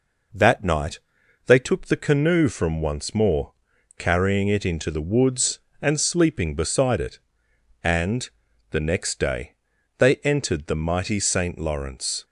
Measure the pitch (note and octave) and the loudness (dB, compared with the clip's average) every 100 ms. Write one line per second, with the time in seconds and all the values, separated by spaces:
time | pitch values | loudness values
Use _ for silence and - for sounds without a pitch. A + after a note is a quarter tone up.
0 | _ _ _ G2 G#2+ - F#2 D#2 D2+ - | _ _ _ 4 4 4 0 0 -2 -10
1 | _ _ _ _ - B2+ - F#3 - D#3 | _ _ _ _ 4 4 4 -4 -2 -4
2 | - C#3+ D#3 F3 C#3+ - E2+ D#2+ D#2 D2+ | 2 2 2 2 0 0 -2 0 -2 -4
3 | - G#2 G#2+ D2+ C#2 _ _ _ _ _ | -4 0 2 0 -4 _ _ _ _ _
4 | - F2 G2 G2 G2+ G2+ G2 D#2+ F2 D#2 | 0 2 2 0 0 0 -2 -4 -4 -6
5 | D#2 A2+ C3 B2+ - - _ _ D3 D3+ | -2 2 2 0 -4 -4 _ _ -2 -2
6 | - F3 D#3+ - E2 D2+ D#2 - B2+ G#2+ | -2 2 0 0 -4 -2 -2 0 0 0
7 | B1+ - _ _ _ _ _ _ F2 E2+ | -4 -10 _ _ _ _ _ _ 0 0
8 | F2 A#2+ - _ _ _ _ - D#2 F2+ | 0 -4 -6 _ _ _ _ -4 -2 -2
9 | - - D2 B1 - _ _ _ _ _ | -4 -4 -4 -4 -8 _ _ _ _ _
10 | B2+ - C#3+ C#3+ - E2 D2+ D#2 D#2+ F2+ | 2 4 0 0 -2 -4 -4 -4 -2 -2
11 | F#2+ G#2 - G2 F2 - D#2+ D2 C#2 C2 | -2 -4 -2 -2 -4 -4 -4 -4 -6 -8
12 | - - - | -8 -8 -10